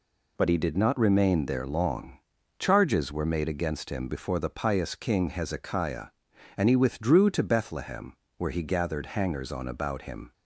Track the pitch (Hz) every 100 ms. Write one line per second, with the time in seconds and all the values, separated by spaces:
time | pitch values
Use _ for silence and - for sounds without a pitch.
0 | _ _ _ - 87 85 80 80 110 131
1 | 110 98 95 87 67 65 67 78 87 60
2 | 67 67 _ _ _ _ - 202 180 95
3 | 69 76 78 80 76 73 80 76 - 67
4 | 64 - - 90 80 - 113 98 82 -
5 | - 101 87 92 80 76 - 95 80 58
6 | 52 _ _ _ - - 107 127 127 -
7 | 110 170 202 - 95 113 - 76 69 57
8 | 58 - _ _ 85 71 76 90 87 76
9 | 67 107 95 71 65 67 64 62 73 67
10 | - 55 53 _